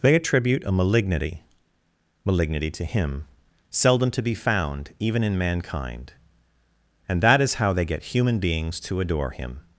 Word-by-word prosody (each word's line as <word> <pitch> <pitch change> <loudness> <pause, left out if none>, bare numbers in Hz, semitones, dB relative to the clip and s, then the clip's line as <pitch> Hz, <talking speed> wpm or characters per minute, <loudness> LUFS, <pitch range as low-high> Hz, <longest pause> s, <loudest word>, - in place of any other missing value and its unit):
They 135 +4 +7
attribute 135 -5 +2
a 100 - -2
malignity 95 -2 +1 0.8
malignity 80 -5 0
to 85 - -7
him 75 -6 -3 0.4
seldom 125 0 +4
to 130 - -2
be 120 -1 -1
found 90 - -2
even 115 +2 0
in 100 -3 0
mankind. 80 -9 -5 0.9
And 90 -2 -1
that 135 +5 +8
is 135 - +2
how 100 -3 +1
they 90 -1 0
get 80 +7 -6
human 125 -3 +2
beings 80 -2 -2
to 95 0 -4
adore 80 -8 -2
Him. 65 +4 -11
95 Hz, 155 wpm, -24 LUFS, 80-115 Hz, 0.9 s, that